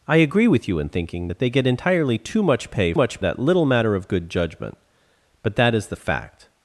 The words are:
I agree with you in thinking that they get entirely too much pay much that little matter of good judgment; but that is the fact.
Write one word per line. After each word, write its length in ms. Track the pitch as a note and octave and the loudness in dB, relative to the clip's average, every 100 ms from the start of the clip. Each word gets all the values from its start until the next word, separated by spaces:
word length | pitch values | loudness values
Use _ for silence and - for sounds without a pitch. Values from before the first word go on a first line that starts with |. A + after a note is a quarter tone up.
| - | 2
I 100 | D#3+ | 2
agree 300 | D#3 G3 A#3 | 4 2 4
with 200 | C3+ - | 2 0
you 120 | E2+ | -4
in 100 | D2 | -2
thinking 400 | F2+ E2+ F2 F2 | -4 -6 -6 -8
that 120 | F2+ | -4
they 100 | B2+ | -2
get 180 | C3 B2+ | 0 0
entirely 520 | B2 F3+ F3+ C#3+ A2+ | 0 0 0 0 -2
too 240 | - A3 | -2 0
much 280 | F#3+ A#2+ - | 2 0 -2
pay 220 | - F2 | -2 0
much 280 | E2+ A#2+ - | 2 0 0
that 200 | F#2 - | -4 -2
little 260 | C3 F#3 | 0 2
matter 300 | D3 A#2+ A2 | 2 2 2
of 140 | G2 - | -2 -2
good 200 | F#2+ E2+ | -4 -2
judgment; 480 | F#2 E2+ - G#1+ - _ _ _ _ _ _ | -2 -2 -6 -14 -14 _ _ _ _ _ _
but 140 | A2+ | -6
that 180 | G2+ A#2+ | 2 2
is 140 | A2+ - | 2 -4
the 80 | |
fact. 540 | E2 - C2+ - _ - _ | -8 -4 -6 -6 _ -20 _